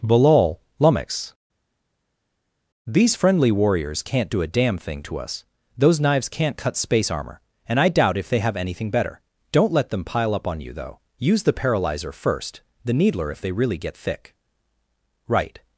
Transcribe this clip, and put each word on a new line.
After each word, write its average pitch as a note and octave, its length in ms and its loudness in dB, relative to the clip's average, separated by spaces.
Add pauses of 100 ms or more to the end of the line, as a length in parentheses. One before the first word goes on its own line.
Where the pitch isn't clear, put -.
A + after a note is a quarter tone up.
"Balal, A#2 560 6 (200)
lummox. C3 560 0 (1500)
These F#3+ 260 4
friendly F3 400 4
warriors F#2+ 500 0
can't B2+ 280 -2
do G2+ 120 -2
a D#2+ 60 -2
damn A#2 300 0
thing D2 260 -8
to D#2+ 140 -8
us. - 260 -10 (340)
Those D3 220 4
knives C#3+ 300 0
can't D3+ 280 -6
cut - 200 -6
space - 340 -2
armor, C2+ 300 -8 (260)
and A#2+ 100 -2
I D#3+ 120 2
doubt A#2 280 2
if F#2+ 120 -6
they A#2+ 100 0
have G#2 160 -2
anything F#2 340 -6
better. A#2 320 -4 (300)
Don't F3 220 2
let C#3+ 160 0
them F#2 160 -4
pile A2+ 280 -2
up G2 140 -4
on E2 140 -6
you, B1 100 -12
though. B1+ 280 -12 (180)
Use G3 260 0
the F#3+ 100 2
paralyzer E2 600 -2
first, - 480 -6 (240)
the A#2+ 80 -2
needler B2+ 380 0
if C#2+ 100 -12
they F#2+ 100 -4
really G#2+ 260 -2
get D#2 200 -10
thick." - 360 -8 (920)
"Right." G2+ 320 -2 (180)